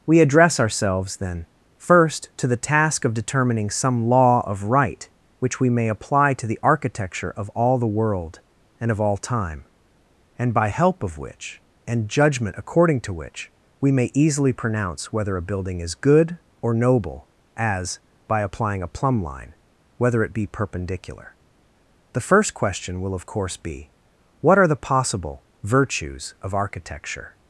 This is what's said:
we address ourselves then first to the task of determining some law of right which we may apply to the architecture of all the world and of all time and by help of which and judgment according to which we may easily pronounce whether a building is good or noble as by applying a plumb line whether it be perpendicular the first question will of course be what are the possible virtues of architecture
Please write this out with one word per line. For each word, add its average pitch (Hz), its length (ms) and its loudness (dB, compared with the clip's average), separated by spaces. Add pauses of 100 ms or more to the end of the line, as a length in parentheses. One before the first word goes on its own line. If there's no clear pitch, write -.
we 165 140 6
address 160 400 6
ourselves 95 580 -2
then 87 280 -6 (320)
first 165 600 2
to 139 100 -2
the 123 100 2
task 151 480 0
of 117 80 2
determining 113 560 -2
some 120 380 -2
law 123 400 6
of 98 180 -6
right 120 440 -2 (300)
which 127 200 -4
we 127 100 2
may 120 180 0
apply 143 480 0
to 120 120 -10
the 110 160 -4
architecture 110 680 -2
of 101 180 -10
all 123 280 0
the 117 100 0
world 104 540 -2 (380)
and 117 120 -2
of 104 100 -2
all 104 160 0
time 87 480 -6 (760)
and 120 140 -2
by 107 160 2
help 175 360 0
of 80 160 -6
which - 440 -14 (240)
and 113 220 -2
judgment 131 480 2
according 160 440 2
to 98 120 -8
which - 380 -12 (300)
we 139 100 4
may 127 220 2
easily 139 400 2
pronounce 107 640 -4
whether 104 240 -2
a 87 40 -4
building 92 380 -6
is 85 160 -8
good 165 440 4 (220)
or 117 120 0
noble 113 560 0 (260)
as 98 440 -4 (280)
by 107 140 0
applying 101 400 -2
a 85 60 -6
plumb 131 360 -2
line 65 320 -12 (420)
whether 120 260 2
it - 100 -4
be 107 140 -4
perpendicular 90 880 -8 (760)
the 123 80 -2
first 202 320 4
question 92 480 -4
will 95 120 -4
of 90 120 -8
course 95 320 -6
be 71 340 -12 (500)
what 170 160 6
are 190 100 6
the 151 80 2
possible 101 680 -2 (180)
virtues 101 800 -2
of 95 120 -8
architecture - 840 -8 (120)